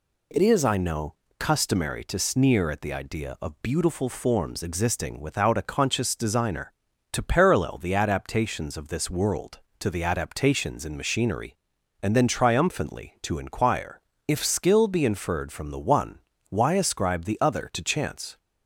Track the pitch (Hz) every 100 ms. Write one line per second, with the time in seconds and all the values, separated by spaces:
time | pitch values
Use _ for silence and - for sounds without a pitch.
0 | _ _ _ 147 208 214 135 101 90 76
1 | 76 _ _ _ - 151 - 104 76 62
2 | - 95 - 127 135 113 80 73 76 69
3 | 69 80 67 64 73 - 110 151 170 -
4 | 127 - 127 113 67 - 85 85 117 -
5 | 69 60 78 - 104 107 - - 135 -
6 | 120 - 113 120 117 80 - _ _ _
7 | _ - - 170 190 135 82 - 87 98
8 | 107 95 - 113 113 - 76 78 73 85
9 | - 90 104 - - - _ _ 107 85
10 | 85 90 78 - 139 139 71 58 78 73
11 | - - 117 64 57 _ _ _ _ _
12 | 98 117 123 - 123 117 127 - 73 58
13 | - _ - 78 65 - 123 90 - -
14 | _ _ - 151 - - 170 214 220 185
15 | 131 101 - 82 71 - 76 69 78 139
16 | 58 50 _ _ _ 95 127 190 175 -
17 | 95 87 85 107 151 95 - - 85 156
18 | 117 - - - _ _